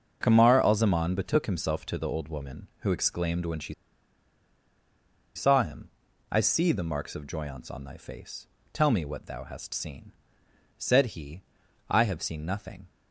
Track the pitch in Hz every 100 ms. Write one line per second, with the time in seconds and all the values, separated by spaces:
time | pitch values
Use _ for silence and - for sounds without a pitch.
0 | _ _ - 113 117 131 92 107 110 85
1 | 85 90 - - - 85 - 78 - 82
2 | 78 76 78 78 69 65 87 _ 104 87
3 | - 87 85 87 85 80 - 80 _ _
4 | _ _ _ _ _ _ _ _ _ _
5 | _ _ _ - - 135 90 - - _
6 | _ _ _ 107 - - 180 104 82 73
7 | - - 73 80 76 67 - 65 67 65
8 | - 62 - - - _ _ - 151 104
9 | 73 71 - 64 69 67 - - - 69
10 | - _ _ _ _ _ _ _ - 127
11 | 117 85 71 87 _ _ _ _ _ 107
12 | 113 82 - 78 80 101 - - 90 _
13 | _